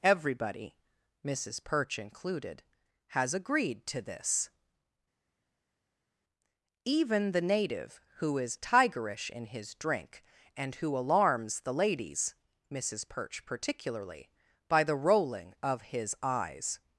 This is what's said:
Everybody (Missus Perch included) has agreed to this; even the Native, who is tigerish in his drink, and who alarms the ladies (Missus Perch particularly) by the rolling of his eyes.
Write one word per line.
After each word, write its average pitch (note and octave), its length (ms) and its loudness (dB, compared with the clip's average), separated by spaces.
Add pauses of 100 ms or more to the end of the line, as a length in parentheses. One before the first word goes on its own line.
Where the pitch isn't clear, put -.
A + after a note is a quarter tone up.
Everybody C3 760 2 (420)
(Missus C3+ 380 -4
Perch - 400 -2
included) G#2+ 640 -8 (460)
has C3 260 0
agreed F#3+ 500 0
to - 160 -6
this; - 480 -2 (2250)
even A3 480 2
the F3 80 4
Native, F3 600 0 (180)
who D3 200 0
is B2 200 -2
tigerish C#3+ 720 2
in A#2 180 -8
his G#2+ 280 -12
drink, B2+ 480 -4 (320)
and C3+ 220 -6
who D3 200 0
alarms C3 640 2
the B2+ 120 -4
ladies C3+ 640 -2 (340)
(Missus B2 320 -6
Perch - 420 -10
particularly) G#2 840 -6 (400)
by D#3 140 6
the D3+ 120 2
rolling C3+ 680 2
of C3 200 0
his A2+ 380 -4
eyes. G#2+ 600 -2 (180)